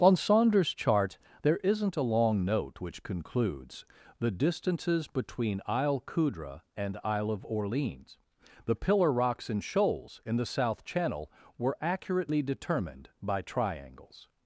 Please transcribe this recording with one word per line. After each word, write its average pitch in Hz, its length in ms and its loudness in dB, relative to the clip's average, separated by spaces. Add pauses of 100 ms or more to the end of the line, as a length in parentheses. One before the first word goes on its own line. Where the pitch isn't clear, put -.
On 185 140 10
Saunders' 208 580 4
chart 101 460 2 (240)
there 156 140 4
isn't 208 400 0
a 147 60 0
long 110 420 2
note 90 340 0
which 87 240 -8
concludes: 87 840 -4 (320)
"The 117 120 0
distances 165 760 -2
between 113 600 -4
Isle 135 340 0
Coudre 87 600 -4 (160)
and 101 260 -4
Isle 107 280 0
of 107 160 -4
Orleans, 107 720 -4 (480)
the 113 80 2
Pillar 185 360 2
Rocks 123 380 0
and 104 160 0
Shoals 160 640 0
in 113 100 0
the 120 80 0
south 120 400 -2
channel 107 480 -4 (240)
were 123 240 0
accurately 175 640 0
determined 123 680 -4 (140)
by 98 180 -2
triangles. 73 880 -6 (160)